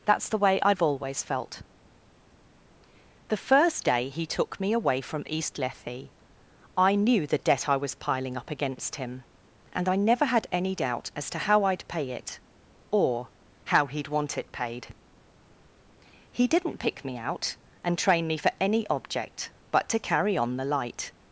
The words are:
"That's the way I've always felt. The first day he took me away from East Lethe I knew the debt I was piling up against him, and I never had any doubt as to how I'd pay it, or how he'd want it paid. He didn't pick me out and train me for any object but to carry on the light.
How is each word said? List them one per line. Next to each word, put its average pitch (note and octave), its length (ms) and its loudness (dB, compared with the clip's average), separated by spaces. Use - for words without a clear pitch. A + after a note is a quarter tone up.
"That's - 240 2
the A3 100 -2
way G3 240 4
I've G3+ 200 2
always C3+ 420 0
felt. - 380 -4
The - 160 -4
first D4+ 400 4
day B2+ 260 2
he D#3 160 -4
took - 340 -2
me G3 120 0
away D3+ 300 0
from D3 240 -6
East - 320 -6
Lethe C3 540 -6
I G3 180 4
knew G3+ 300 4
the C#3+ 120 2
debt - 300 2
I C#3 80 4
was C3+ 260 -4
piling C3 360 -2
up - 120 -10
against C3+ 460 -4
him, B2+ 300 -8
and F3+ 180 -2
I F#3 60 2
never A3+ 300 4
had A#3 260 0
any F#3 220 -2
doubt B2+ 420 -4
as D3 160 -8
to D#3+ 80 -6
how G#3 240 4
I'd F#3+ 240 -2
pay C#3 240 -4
it, - 280 -10
or B2+ 400 2
how D3+ 220 4
he'd C#3+ 200 -6
want D3 300 -2
it - 160 -8
paid. A#2+ 400 -8
He B3 160 2
didn't - 320 0
pick - 240 -4
me B2+ 140 -6
out B2 400 -6
and F3 140 0
train E3+ 300 4
me D#3+ 100 0
for - 240 2
any G#3 280 0
object - 640 -6
but - 180 0
to - 180 -2
carry F3 300 2
on B2 200 0
the C3+ 80 -4
light. C#3 460 -4